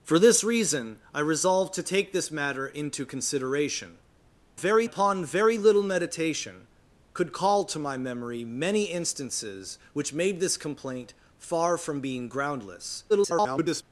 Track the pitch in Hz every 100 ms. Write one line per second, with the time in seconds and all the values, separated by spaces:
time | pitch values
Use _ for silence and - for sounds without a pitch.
0 | - 160 226 - 214 233 180 147 113 107
1 | - 143 151 156 185 185 185 185 - 190
2 | 196 180 - 156 143 131 135 147 147 147
3 | 135 135 - 143 131 143 147 - 92 85
4 | _ _ _ _ _ - 175 220 233 -
5 | 196 190 156 170 220 226 208 202 202 185
6 | 165 - 160 143 104 92 - _ _ _
7 | _ - 175 - 185 202 190 160 143 131
8 | 131 120 120 120 117 120 170 214 202 175
9 | 170 - 127 - 110 98 92 - - 147
10 | 143 147 190 180 175 - 151 135 135 127
11 | 120 - _ _ - 170 170 165 - 143
12 | 131 127 120 127 143 139 98 87 - -
13 | - 202 202 175 208 220 165 160 -